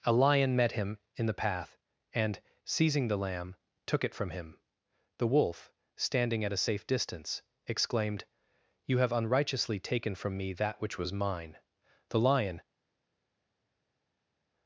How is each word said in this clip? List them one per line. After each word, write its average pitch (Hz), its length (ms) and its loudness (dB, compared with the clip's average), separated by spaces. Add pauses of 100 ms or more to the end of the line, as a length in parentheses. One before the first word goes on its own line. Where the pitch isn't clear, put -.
A 117 100 2
Lion 135 420 4
met 120 160 4
him 104 260 -4 (180)
in 113 120 0
the 110 60 0
path, 92 440 -4 (340)
and, 110 280 -2 (260)
seizing 147 420 2
the 104 120 2
lamb, 92 360 -4 (300)
took - 180 0
it 120 120 -4
from 95 160 -4
him. 80 260 -8 (640)
The 120 80 2
Wolf, 117 440 2 (240)
standing 117 480 0
at 101 100 0
a 95 120 -2
safe 104 220 -2
distance, - 560 -4 (240)
exclaimed: 107 580 -2 (600)
"You 127 120 2
have 123 140 4
unrighteously 120 680 0
taken 110 360 -2
from 95 240 -4
me 95 160 -4
that 107 260 -2
which - 180 -6
was 87 140 -4
mine." 92 460 -4 (500)
The 117 120 2
Lion 113 420 2 (2000)